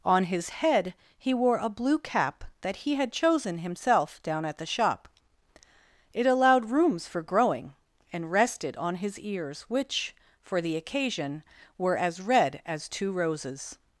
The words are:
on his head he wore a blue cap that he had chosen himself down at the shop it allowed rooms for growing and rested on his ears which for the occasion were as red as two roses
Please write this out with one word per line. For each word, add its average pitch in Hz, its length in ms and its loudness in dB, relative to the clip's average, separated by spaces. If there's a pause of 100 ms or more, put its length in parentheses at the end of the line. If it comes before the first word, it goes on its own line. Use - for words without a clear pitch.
on 185 220 4
his 175 240 -4
head 208 440 2 (240)
he 262 160 -2
wore 247 240 2
a 220 120 -4
blue 254 300 0
cap 151 440 -2 (180)
that 185 160 -6
he 294 180 -2
had 269 160 -2
chosen 269 480 0
himself 175 640 0
down 160 220 -4
at 151 120 -6
the 165 80 -10
shop 190 420 -2 (1040)
it 240 120 -2
allowed 254 460 6
rooms 277 360 2
for 175 140 -4
growing 160 520 2 (380)
and 165 200 -6
rested 196 460 2
on 175 180 -4
his 196 240 -6
ears 175 440 -8
which - 520 -4 (260)
for 180 200 -2
the 165 140 -2
occasion 160 680 -4 (340)
were 180 200 2
as 175 240 -2
red 185 440 2
as 156 240 -8
two 196 220 -4
roses 160 680 -4 (240)